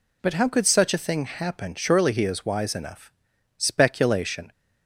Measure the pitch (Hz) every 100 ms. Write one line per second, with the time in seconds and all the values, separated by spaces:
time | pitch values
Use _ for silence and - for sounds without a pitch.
0 | _ _ 185 160 254 254 196 - 185 170
1 | - 165 135 - 175 - 90 87 - 175
2 | 170 113 98 90 - 104 107 92 76 -
3 | - _ _ _ _ _ - - 131 -
4 | 123 101 87 - 85 _ _ _